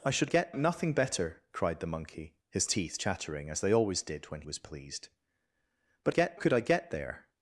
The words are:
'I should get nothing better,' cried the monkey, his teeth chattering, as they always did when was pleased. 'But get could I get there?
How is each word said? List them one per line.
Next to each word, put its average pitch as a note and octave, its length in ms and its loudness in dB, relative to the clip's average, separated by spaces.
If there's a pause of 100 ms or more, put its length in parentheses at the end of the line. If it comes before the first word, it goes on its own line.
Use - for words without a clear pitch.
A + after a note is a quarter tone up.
'I C#3 80 2
should C#3+ 200 2
get E3 300 2
nothing D#3+ 360 2
better,' B2+ 500 0 (100)
cried E2+ 280 0
the F2 60 -4
monkey, D#2+ 480 -8 (160)
his - 160 0
teeth F2 320 -2
chattering, D#2 520 -4
as D#2 100 -4
they G2+ 140 4
always G#2 280 2
did D2+ 240 -8
when D#2 180 -10
was D2 160 -10
pleased. C#2 500 -14 (920)
'But - 120 0
get E3+ 300 2
could D3+ 180 2
I A#2+ 80 6
get E3 300 0
there? C#2 380 -8 (120)